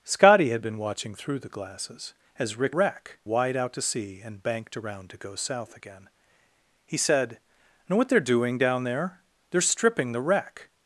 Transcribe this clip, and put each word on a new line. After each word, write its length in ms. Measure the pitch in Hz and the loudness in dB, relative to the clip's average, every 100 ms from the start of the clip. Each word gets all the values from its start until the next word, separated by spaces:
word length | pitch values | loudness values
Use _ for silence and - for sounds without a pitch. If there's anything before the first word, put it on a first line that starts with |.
Scotty 460 | - - 196 208 139 | -6 8 8 8 4
had 120 | 113 | -2
been 160 | 110 110 | -4 -6
watching 360 | 107 101 110 | -6 -6 -10
through 240 | 101 - 139 | -10 -8 -8
the 100 | 110 | -8
glasses. 640 | 104 95 92 - 117 - _ _ - | -12 -12 -10 -12 -12 -16 _ _ -6
As 180 | 117 107 | -6 -2
Rick 180 | 135 | -2
wreck 500 | 151 190 - - - 104 | 2 0 -2 -20 -18 -2
wide 300 | 113 127 131 | 0 0 0
out 160 | 127 | -4
to 80 | - | -4
sea 380 | - 127 101 95 | -4 -4 -6 -12
and 180 | 110 101 | -16 -6
banked 340 | 123 113 113 120 | -4 -4 -8 -10
around 340 | 107 98 92 | -10 -12 -14
to 80 | - | -14
go 180 | 98 98 | -12 -10
south 400 | - 127 107 104 | -6 -8 -8 -16
again, 340 | 104 95 98 _ _ _ _ _ _ _ | -20 -20 -20 _ _ _ _ _ _ _
he 140 | _ 160 | _ -4
said, 420 | - 143 123 113 _ _ _ _ - | 2 2 2 -6 _ _ _ _ 0
"Know 80 | 196 | 0
what 120 | 262 | 4
they're 120 | 240 | 2
doing 380 | 127 120 120 123 | 4 4 4 2
down 260 | 127 127 | 2 2
there? 380 | 123 127 180 - _ _ _ | -2 -2 -4 -8 _ _ _
They're 120 | 180 | 0
stripping 500 | - - 233 226 123 | 0 2 2 2 -2
the 80 | 117 | -2
wreck." 500 | 143 196 - - - _ | 0 0 -2 -18 -20 _